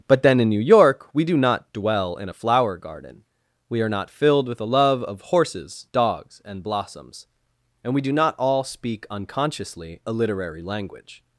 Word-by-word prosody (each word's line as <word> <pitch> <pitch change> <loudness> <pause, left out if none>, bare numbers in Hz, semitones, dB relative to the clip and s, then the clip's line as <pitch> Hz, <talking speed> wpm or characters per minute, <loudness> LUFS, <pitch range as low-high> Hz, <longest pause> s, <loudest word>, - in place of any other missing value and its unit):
But 135 -1 +5
then 130 -3 +7
in 115 -2 +3
New 105 -1 0
York 135 - +6
we 150 +2 +2
do 170 -1 0
not 125 -4 +1
dwell 105 -5 -2
in 100 0 -11
a - - -9
flower - - +1
garden; - - -17 0.4
we 115 -1 -2
are 110 - -1
not 100 -2 -5
filled 145 -3 +2
with 120 -2 -8
a 110 - -6
love 135 -1 +3
of 100 -1 -11
horses, 160 - -2
dogs, - - -1
and 100 -3 -13
blossoms; 105 -2 -8 0.6
and 120 +2 -4
we 140 - +2
do 135 0 -3
not 155 +1 +2
all 135 +1 0
speak 120 -5 -9
unconsciously 100 - -7
a 115 - -5
literary 95 -8 -4
language. 100 0 -11
115 Hz, 185 wpm, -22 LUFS, 100-135 Hz, 0.6 s, then